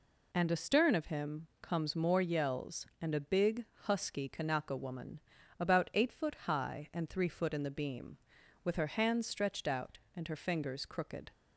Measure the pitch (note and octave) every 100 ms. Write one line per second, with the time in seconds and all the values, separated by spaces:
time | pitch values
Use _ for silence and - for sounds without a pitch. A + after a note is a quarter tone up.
0 | _ _ _ F3 E3+ E3 - C#4+ E4 F3+
1 | - D3 D3 D3+ D#3+ _ - E3 D3+ E3
2 | E3 F#3 F3+ E3 C#3+ B2+ - - - _
3 | D#3+ D3+ C#3+ F#3+ G#3 A3 A3+ _ - G3
4 | - - C#3 - D#3 D#3 - C3 C3+ B2+
5 | B2+ D#3 _ - - - F3 F#3 - G3+
6 | B3 - D4+ - - D3 B2+ A#2+ D3+ E3+
7 | D#3+ F#3 F3+ - D#3+ D3+ C#3+ C#3+ C#3+ B2
8 | - - _ - - _ F3 E3+ D3+ -
9 | A3+ A#3 A3 - G3+ - - C3 - -
10 | _ - D#3+ D#3 - E3+ C#3+ C3+ - -
11 | D3+ - D3 _ _